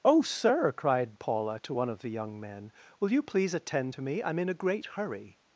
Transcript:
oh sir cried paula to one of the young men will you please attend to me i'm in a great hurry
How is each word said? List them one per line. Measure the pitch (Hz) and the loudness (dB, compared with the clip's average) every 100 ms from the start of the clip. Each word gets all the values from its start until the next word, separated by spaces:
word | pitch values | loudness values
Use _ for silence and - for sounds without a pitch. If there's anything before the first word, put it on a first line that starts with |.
oh | 247 320 | 8 6
sir | - - 226 294 151 | 4 2 2 4 2
cried | - 147 127 120 107 | 2 2 2 0 -4
paula | - 110 107 110 | -2 0 -2 -4
to | - | -4
one | 123 123 | -2 -2
of | 107 | -4
the | 120 | -6
young | 110 110 107 | -6 -6 -8
men | 104 101 107 - - _ | -12 -12 -14 -18 -20 _
will | 202 | 0
you | 262 | 0
please | 294 196 190 | 2 0 0
attend | 165 - 147 131 | -2 -2 -2 -2
to | 131 | -4
me | 135 170 | -4 -2
i'm | - 165 | -2 -2
in | 180 | -2
a | |
great | 175 190 190 - | 0 -2 -2 -6
hurry | - 185 101 104 - _ | -8 -6 -8 -12 -20 _